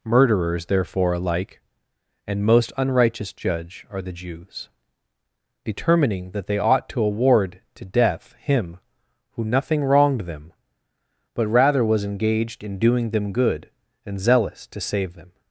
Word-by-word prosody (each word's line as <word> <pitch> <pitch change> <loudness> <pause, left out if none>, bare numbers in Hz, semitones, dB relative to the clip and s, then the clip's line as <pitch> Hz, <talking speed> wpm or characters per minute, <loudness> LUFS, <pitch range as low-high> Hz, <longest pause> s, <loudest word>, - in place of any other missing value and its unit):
Murderers 105 -9 +3
therefore 95 -1 0
alike 90 +1 -4 0.6
and 100 0 -3
most 115 +1 +4
unrighteous 120 -6 +1
judge 85 0 -5
are 95 -1 -6
the 95 0 -8
Jews, 85 0 -11 0.9
determining 110 - 0
that 100 -1 -6
they 105 - -1
ought 130 +5 +2
to 125 - -3
award 105 -2 +2
to - - -13
death 120 +5 0
Him 110 - -2 0.5
who 115 - -5
nothing 135 +7 0
wronged 140 -2 +4
them 80 -3 -11 0.8
but 115 -2 -1
rather 130 +4 +4
was 110 -2 +1
engaged 110 +3 -2
in 100 -2 -7
doing 115 +1 +2
them 105 -2 -2
good 115 -9 -1 0.4
and 100 -1 -7
zealous 120 +2 +2
to - - -11
save 95 -4 -3
them. 90 0 -20
105 Hz, 140 wpm, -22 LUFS, 95-120 Hz, 0.9 s, most